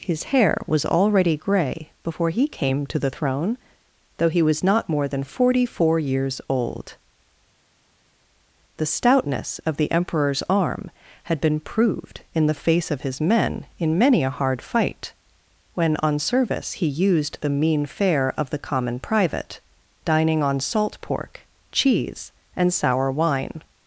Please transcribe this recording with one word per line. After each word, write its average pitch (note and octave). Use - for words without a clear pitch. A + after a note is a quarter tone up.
His D#3+
hair A#3+
was D#3
already F#3
gray D#3
before E3
he A3+
came C#3
to C3+
the C3+
throne, D3
though E3
he E3
was D3+
not G3
more D3
than C#3
forty B3
four E3
years C3+
old. -
The D#3
stoutness -
of D3+
the D3+
emperor's D3+
arm F3
had D#3+
been D3+
proved -
in D#3
the D3+
face E3+
of C#3
his C3+
men D#3+
in D#3+
many A#3
a C3
hard C3
fight. -
When D#3+
on D3
service A#3+
he -
used D#3
the D3
mean D3
fare D3
of C#3
the C#3+
common B2
private, -
dining D#3+
on C#3
salt G#3+
pork, -
cheese, -
and F3+
sour C3+
wine. C#3+